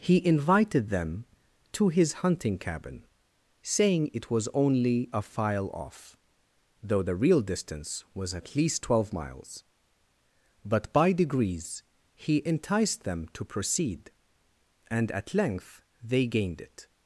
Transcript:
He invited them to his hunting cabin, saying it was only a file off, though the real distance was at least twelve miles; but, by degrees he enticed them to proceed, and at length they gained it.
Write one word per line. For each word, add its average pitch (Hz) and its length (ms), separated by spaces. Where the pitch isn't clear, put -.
He 180 220
invited 160 600
them 90 400
to 208 160
his 160 240
hunting 160 340
cabin, 78 480
saying 185 520
it - 180
was 113 220
only 127 580
a 104 120
file 104 480
off, - 480
though 101 180
the 90 140
real 143 260
distance 82 720
was 92 220
at - 200
least 156 280
twelve 110 280
miles; 69 520
but, 107 300
by 170 200
degrees 127 720
he 151 320
enticed 180 600
them 85 280
to - 100
proceed, 104 680
and 113 260
at 98 200
length 160 480
they 127 240
gained 101 340
it. - 280